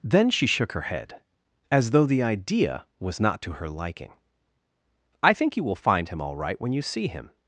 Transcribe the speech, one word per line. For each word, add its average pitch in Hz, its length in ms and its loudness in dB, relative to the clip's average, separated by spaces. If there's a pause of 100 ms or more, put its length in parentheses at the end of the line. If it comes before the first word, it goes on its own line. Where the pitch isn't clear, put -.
Then 208 280 4
she - 160 2
shook - 240 -2
her - 160 -6
head 67 280 -8 (540)
as 127 200 2
though 147 160 6
the 135 160 2
idea 110 640 -2 (120)
was 92 220 -6
not 107 220 0
to 87 100 -8
her 80 160 -8
liking. 82 440 -10 (1080)
"I 208 140 6
think 302 240 0
you 196 80 -2
will 101 160 -2
find 90 300 2
him 80 100 -8
all 71 160 -6
right 76 240 -4
when 123 140 -2
you 143 80 -2
see 208 260 -4
him. 73 220 -8 (180)